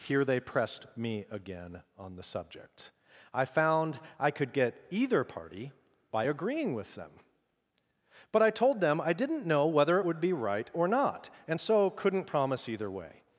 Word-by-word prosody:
Here 140 0 +3
they 130 -2 +2
pressed 125 - -3
me 115 -3 -5
again 90 -4 -12
on 95 -1 -15
the 90 - -15
subject. - - -12 0.4
I 130 +1 +1
found 160 +1 +2 0.2
I 145 - +3
could 145 -4 -3
get 125 -3 0
either 240 +7 +2
party 95 - -13 0.4
by 110 +3 0
agreeing 190 - -2
with - - -9
them. - - -14 1.2
But 220 - +5
I 220 - +8
told 230 +4 +3
them 160 -2 +3
I 165 +1 +2
didn't 280 - -3
know 150 -2 +4
whether 160 +3 +5
it 195 - +2
would 165 -2 -1
be 180 +1 +2
right 105 - -2
or 170 +1 +2
not, 265 +8 0 0.2
and 160 +1 -2
so 200 +2 +4
couldn't 195 -3 0
promise 135 -5 -1
either 110 -3 -6
way." 95 - -12
150 Hz, 175 wpm, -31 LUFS, 115-185 Hz, 1.2 s, I